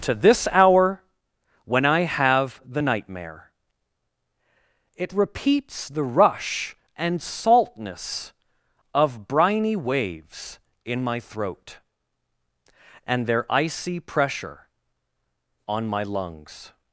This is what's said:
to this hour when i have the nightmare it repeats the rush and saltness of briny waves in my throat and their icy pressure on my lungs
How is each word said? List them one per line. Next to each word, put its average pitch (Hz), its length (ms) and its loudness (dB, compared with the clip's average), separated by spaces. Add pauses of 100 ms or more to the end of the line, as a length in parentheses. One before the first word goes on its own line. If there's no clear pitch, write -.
to 123 140 -2
this 180 360 4
hour 190 520 4 (600)
when 127 200 2
i 156 160 2
have 135 640 2
the 127 160 -4
nightmare 92 720 -4 (1400)
it 180 160 -8
repeats - 800 -2
the 143 160 -2
rush - 720 0 (180)
and 170 260 -2
saltness - 1120 0 (600)
of 131 320 2
briny 208 480 2
waves 117 840 -6 (240)
in 123 180 -4
my 120 160 -2
throat - 600 -8 (1300)
and 123 220 -2
their 117 240 0
icy 160 480 -2
pressure 135 680 -4 (1000)
on 110 180 -2
my 104 200 -2
lungs 90 680 -8 (220)